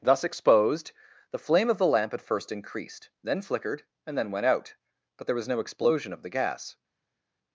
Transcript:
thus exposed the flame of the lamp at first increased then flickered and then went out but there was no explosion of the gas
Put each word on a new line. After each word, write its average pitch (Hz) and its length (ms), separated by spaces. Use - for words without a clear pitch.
thus 131 220
exposed 117 680
the 127 80
flame 196 300
of 214 80
the 185 80
lamp 117 280
at 120 80
first - 300
increased - 580
then 143 180
flickered 147 420
and 147 100
then 110 140
went 101 160
out 120 260
but - 120
there 127 80
was 113 120
no 123 120
explosion 117 520
of 80 120
the 90 60
gas 95 480